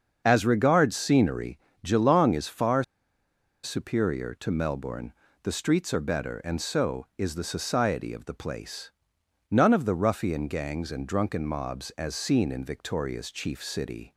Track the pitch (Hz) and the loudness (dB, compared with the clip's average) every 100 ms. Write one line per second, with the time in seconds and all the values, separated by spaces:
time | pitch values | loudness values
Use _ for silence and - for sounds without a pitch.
0 | _ _ 117 117 107 113 135 170 143 - | _ _ 4 4 4 4 6 6 4 2
1 | - 143 90 62 60 65 _ _ 85 110 | 4 6 6 2 -6 -12 _ _ 0 4
2 | 117 170 143 78 - - 113 131 127 _ | 6 6 6 2 -2 -2 0 0 -2 _
3 | _ _ _ _ _ _ - - - 113 | _ _ _ _ _ _ -6 -6 -2 0
4 | 104 65 62 - - 80 80 69 65 60 | 0 0 -6 -8 -4 -2 -2 -2 -6 -8
5 | 60 _ _ _ - - - 170 - 85 | -10 _ _ _ -6 -4 0 0 2 -4
6 | 73 80 64 58 85 82 - 156 101 65 | -2 -2 -4 -8 -4 -4 -2 -2 -2 -4
7 | - - 95 78 85 82 - 127 117 71 | -12 -6 -4 -4 -6 -6 -2 0 2 0
8 | 58 57 58 76 82 58 53 - - _ | -6 -10 -12 -10 -8 -8 -10 -14 -16 _
9 | _ _ _ _ _ 110 185 233 110 87 | _ _ _ _ _ 4 6 4 2 2
10 | 107 107 98 76 73 82 73 78 82 69 | 2 2 -2 -2 -2 -4 -4 -6 -6 -8
11 | 69 98 104 85 76 73 65 65 - - | -4 -2 0 -2 -4 -4 -6 -8 -12 -8
12 | 78 - - 135 80 65 65 76 - 87 | -6 -6 2 2 2 -2 -8 -10 -4 -4
13 | 69 60 - - - 67 - - 64 58 | -4 -6 -10 -8 -6 -6 -8 -6 -6 -10
14 | 57 | -14